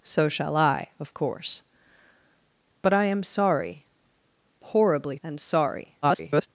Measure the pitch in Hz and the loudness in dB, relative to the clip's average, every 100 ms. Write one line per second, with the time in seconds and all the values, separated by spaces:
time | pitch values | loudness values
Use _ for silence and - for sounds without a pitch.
0 | - - 151 - 151 151 156 - - _ | -4 0 0 0 -2 2 2 2 -6 _
1 | 151 - 143 - - - _ _ _ _ | -14 -6 -6 -4 -10 -12 _ _ _ _
2 | _ _ _ _ _ _ _ _ 190 196 | _ _ _ _ _ _ _ _ 2 2
3 | 202 202 185 - 196 147 165 147 _ _ | 2 0 -2 0 2 2 -2 -12 _ _
4 | _ _ _ _ _ _ - 220 214 147 | _ _ _ _ _ _ -2 2 4 2
5 | 143 139 160 147 - 170 147 - - _ | -2 -8 -10 -10 0 2 2 -4 -12 _
6 | 147 - 160 147 - | 0 0 0 0 0